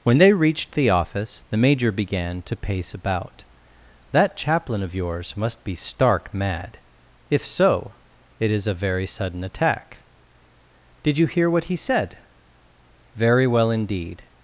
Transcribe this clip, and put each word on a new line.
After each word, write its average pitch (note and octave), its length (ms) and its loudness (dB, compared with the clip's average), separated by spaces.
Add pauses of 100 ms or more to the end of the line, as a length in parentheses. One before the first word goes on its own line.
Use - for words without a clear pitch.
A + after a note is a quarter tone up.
When A#2+ 140 6
they F#3+ 160 8
reached D#3+ 400 0
the C#3 160 2
office G2 600 -2
the A2 80 -2
Major B2 340 4
began F2+ 520 -4
to - 120 -6
pace F#2+ 380 -6
about. F#2 500 -6 (680)
"That F#3 260 2
chaplain C3 440 -2
of F2 140 -6
yours F2 400 -6
must A2 280 -6
be F#2 120 -6
stark - 580 0
mad." G2 440 -4 (520)
"If C#3+ 160 0
so, G2+ 480 0 (440)
it A2+ 120 0
is G#2 160 0
a G#2 80 0
very F#2 320 -2
sudden F2+ 380 -6
attack." - 560 -4 (1040)
"Did D3 140 0
you E3 80 6
hear E3+ 240 0
what E3+ 160 0
he F3+ 100 -4
said?" E3 420 -2 (1000)
"Very A#2 300 4
well A#2 240 2
indeed." F#2+ 540 -4 (200)